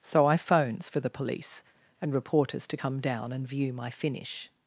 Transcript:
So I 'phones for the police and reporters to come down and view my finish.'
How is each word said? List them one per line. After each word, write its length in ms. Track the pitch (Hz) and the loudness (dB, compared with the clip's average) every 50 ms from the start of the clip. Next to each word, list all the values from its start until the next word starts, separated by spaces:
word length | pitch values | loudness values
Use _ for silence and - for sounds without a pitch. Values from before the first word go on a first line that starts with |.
So 240 | _ - - 160 143 | _ 4 4 6 6
I 120 | 147 151 | 6 4
'phones 520 | 165 - - 180 165 143 120 113 - - - | 2 4 4 6 6 6 2 -2 -6 -8 -4
for 100 | - 147 | -4 -2
the 100 | 127 127 | -2 -2
police 540 | - - 139 120 127 - - - - - _ _ _ _ _ _ _ _ | -4 -4 -4 -4 -4 -6 -8 -14 -18 -20 _ _ _ _ _ _ _ _
and 120 | 185 147 135 | -4 0 0
reporters 540 | 135 - - - 151 139 - - - - | -2 0 4 4 4 4 4 -2 -8 -6
to 100 | - - | -6 -6
come 260 | 139 - 135 135 135 | -4 -2 -4 -4 -2
down 320 | 131 139 123 113 117 120 | -2 -2 -2 -2 -4 -6
and 160 | 127 131 131 | -6 -6 -6
view 260 | 120 135 139 139 131 123 | -6 -2 -2 -2 -2 -2
my 160 | 123 120 123 | -6 -8 -8
finish.' 600 | - - - 151 127 90 - - - - - - _ _ _ | -6 -2 -2 -2 -2 -4 -8 -10 -12 -12 -14 -16 _ _ _